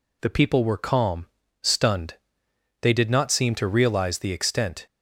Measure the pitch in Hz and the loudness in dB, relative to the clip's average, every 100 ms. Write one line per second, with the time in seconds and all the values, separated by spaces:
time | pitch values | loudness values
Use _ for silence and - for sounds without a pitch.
0 | _ _ 113 - 147 135 113 104 - 131 | _ _ -4 0 2 2 0 -2 0 0
1 | 107 85 85 _ _ _ - - 120 95 | 0 -4 -10 _ _ _ -4 2 2 2
2 | 80 - _ _ _ _ _ _ 120 117 | -6 -14 _ _ _ _ _ _ 2 2
3 | 113 127 147 - 123 113 101 110 123 101 | 2 2 0 0 0 0 0 2 2 2
4 | 92 90 101 87 - - 101 78 - _ | -2 -4 -6 -4 -4 -2 -4 -6 -20 _